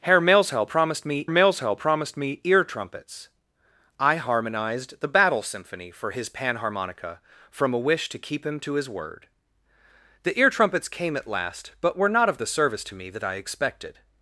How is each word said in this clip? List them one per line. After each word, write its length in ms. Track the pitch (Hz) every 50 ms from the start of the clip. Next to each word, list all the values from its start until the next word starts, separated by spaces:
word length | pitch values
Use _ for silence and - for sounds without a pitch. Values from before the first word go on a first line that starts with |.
Herr 180 | - 175 185 180
Maelzel 460 | 170 180 190 208 185 - 139 117 107
promised 400 | - - 160 160 160 156 - -
me 240 | 147 147 143 151
Maelzel 480 | - 165 175 190 196 180 - 135 110 101
promised 420 | - - 156 156 156 151 - -
me 240 | 147 143 139 143 -
ear 220 | - 175 185 190 -
trumpets. 640 | - - 113 98 90 - - - - - - - _ _ _ _ _ _ _ _ _ _ _ _ _ _ -
I 180 | 135 143 156
harmonized 800 | 165 135 120 120 117 113 113 110 110 110 110 117 127 127 - - _
the 80 | - 147
"Battle 340 | 139 190 202 180 147 110
Symphony" 480 | - - - 101 90 - - 90 90 87
for 200 | 85 - - 104
his 200 | 98 127 117 -
panharmonica 880 | - - 135 127 120 113 113 110 104 98 95 90 90 - - 85 85 - _ _ - - - _
from 240 | - - 143 131 123
a 40 | 120
wish 300 | 120 143 165 156 - -
to 100 | - -
keep 280 | - - 147 143 -
him 120 | 151 151 147
to 140 | - 151 143
his 140 | 143 139 131
word. 380 | 107 90 78 78 82 - - _ _ _ _ _ _ _ _ _ _ _ _ _ _ _ _ _ _ _
The 160 | _ 175 - -
ear 100 | 262 277
trumpets 400 | - - 220 190 180 - - -
came 260 | - - 175 170 151
at 120 | 139 -
last, 460 | 110 104 92 90 87 - - - - - _
but 160 | - - - 180
were 100 | 196 202
not 220 | 214 233 240 208
of 80 | - -
the 80 | 113
service 360 | - - - 151 135 110 101 -
to 100 | - 104
me 160 | 95 92 95
that 120 | 95 107
I 120 | 107 95 92
expected. 640 | 98 95 - - - 143 127 - _ - - - _ _ _ _ _